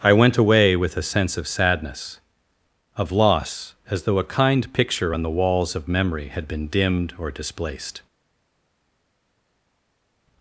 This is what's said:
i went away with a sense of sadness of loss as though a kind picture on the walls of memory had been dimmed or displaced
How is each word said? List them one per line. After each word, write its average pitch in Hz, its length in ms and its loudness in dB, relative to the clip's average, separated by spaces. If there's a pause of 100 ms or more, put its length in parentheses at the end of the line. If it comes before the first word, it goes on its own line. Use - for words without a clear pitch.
i 101 100 8
went 113 220 6
away 107 400 6
with 87 220 -2
a 90 60 -4
sense - 340 -2
of 87 100 -8
sadness 85 720 -4 (760)
of 87 160 -4
loss 95 640 0 (160)
as 95 120 -4
though 101 140 0
a 92 160 -4
kind 135 400 0
picture 90 400 -2
on 80 120 -2
the 80 60 -4
walls 90 460 0
of 78 140 -8
memory 87 400 -2
had 78 180 -8
been 78 200 -8
dimmed 90 500 0
or 80 140 -8
displaced - 720 -10 (2500)